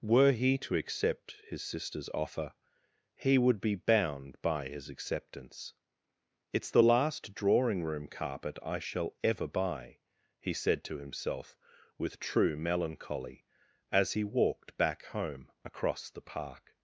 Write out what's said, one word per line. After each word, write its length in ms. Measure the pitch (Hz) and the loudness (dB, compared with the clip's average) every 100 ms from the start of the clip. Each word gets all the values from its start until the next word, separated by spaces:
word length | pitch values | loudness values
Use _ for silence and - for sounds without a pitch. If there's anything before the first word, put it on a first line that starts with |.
Were 300 | 107 120 139 | 6 6 6
he 260 | 117 127 135 | 6 2 2
to 160 | - | 0
accept 600 | 85 - - 92 80 - - - | 0 0 0 0 0 -8 -20 -10
his 140 | 80 | -8
sister's 480 | - 82 - 78 73 | -6 -6 -6 -6 -4
offer 440 | 76 78 - 73 _ _ _ _ _ _ | -4 -4 -4 -6 _ _ _ _ _ _
he 240 | _ 131 135 | _ 2 4
would 240 | 123 107 | 4 2
be 140 | 110 | 0
bound 680 | 98 - 110 85 71 67 - | 0 4 4 2 -4 -10 -4
by 260 | 85 78 67 | -2 0 -4
his 220 | 71 69 | -8 -10
acceptance. 840 | 69 - 78 _ - 65 - - _ _ _ _ _ _ _ _ | -12 -4 -4 _ -16 -14 -14 -16 _ _ _ _ _ _ _ _
"It's 200 | 107 - | -4 4
the 160 | 123 | 6
last 500 | 117 120 151 - - | 6 6 2 -4 -12
drawing 500 | 101 101 113 127 98 | -2 2 4 2 -2
room 260 | 80 76 73 | -2 -4 -8
carpet 500 | - 78 69 78 - | -6 -6 -4 -8 -8
I 160 | - 87 | -6 -6
shall 360 | - 87 85 _ | -4 -4 -4 _
ever 220 | 110 110 78 | -2 0 -2
buy," 540 | 95 95 71 60 - _ _ _ _ | -2 -2 -4 -10 -20 _ _ _ _
he 140 | 95 | -6
said 320 | 82 98 78 | -2 0 0
to 140 | - 76 | -2 -8
himself, 580 | 71 - - 67 - _ _ _ _ _ | -8 -6 -4 -4 -8 _ _ _ _ _
with 220 | 80 - | -4 -4
true 400 | - 120 90 76 | 0 4 4 2
melancholy, 880 | 85 87 82 80 - 73 64 65 _ _ _ _ _ | 0 0 0 -6 -6 -6 -6 -12 _ _ _ _ _
as 220 | 98 98 | 2 2
he 140 | 107 | 0
walked 520 | 104 123 92 - - - | -2 2 2 0 -12 0
back 280 | 82 76 | 0 0
home 480 | - 110 85 67 65 _ | -8 -6 -4 -6 -14 _
across 480 | - - 87 - - | -16 -2 -2 -2 -10
the 100 | 73 | -14
park. 520 | - 80 71 65 _ _ | -10 -8 -8 -12 _ _